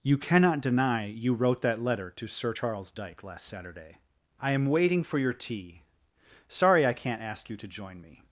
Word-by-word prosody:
"You 140 Hz, +1 st, +3 dB
cannot 170 Hz, +1 st, +4 dB
deny 125 Hz, -4 st, +1 dB
you 115 Hz, +5 st, -2 dB
wrote 125 Hz, +1 st, +1 dB
that 115 Hz, -2 st, 0 dB
letter 115 Hz, -7 st, -3 dB
to 110 Hz, +5 st, -11 dB
Sir 115 Hz, +2 st, -4 dB
Charles 110 Hz, -5 st, -6 dB
Dyke -, -, -13 dB
last -, -, -12 dB
Saturday?" 90 Hz, -3 st, -13 dB, 0.4 s
"I 135 Hz, +1 st, -1 dB
am 135 Hz, 0 st, +1 dB
waiting 175 Hz, +4 st, +3 dB
for 155 Hz, -, -3 dB
your 130 Hz, -3 st, 0 dB
tea. 95 Hz, -, -10 dB, 0.7 s
Sorry 185 Hz, -6 st, +5 dB
I 120 Hz, -, +2 dB
can't 120 Hz, -3 st, -6 dB
ask 110 Hz, +1 st, -9 dB
you 110 Hz, -, -8 dB
to 105 Hz, 0 st, -14 dB
join 95 Hz, -2 st, -13 dB
me." 80 Hz, -2 st, -23 dB
120 Hz, 195 wpm, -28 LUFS, 105-135 Hz, 0.7 s, Sorry